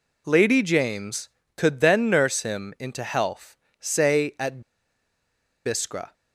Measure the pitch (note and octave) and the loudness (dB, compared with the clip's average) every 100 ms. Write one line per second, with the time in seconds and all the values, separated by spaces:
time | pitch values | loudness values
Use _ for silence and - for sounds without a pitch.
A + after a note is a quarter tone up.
0 | _ _ - D#3+ G#3+ C4 F#3 D#3+ B2 G#2 | _ _ 2 4 4 2 2 0 0 -6
1 | G2+ - - _ _ - E3+ C3+ D#3 G#3 | -8 -10 -14 _ _ -2 0 4 4 4
2 | A#3 F3 C3+ - A2+ G#2 G2 - B2+ B2 | 4 2 2 -2 -6 -6 -8 -12 -12 -10
3 | A#2 C3+ G2 F#2+ - _ _ _ - - | -4 -2 -2 -4 -20 _ _ _ -6 2
4 | D3 D3 D3 - C3+ C3+ - _ _ _ | 2 2 0 -4 -8 -8 -20 _ _ _
5 | _ _ _ _ _ _ B2 A2+ - F#2 | _ _ _ _ _ _ -4 -4 -6 -10
6 | - _ _ | -12 _ _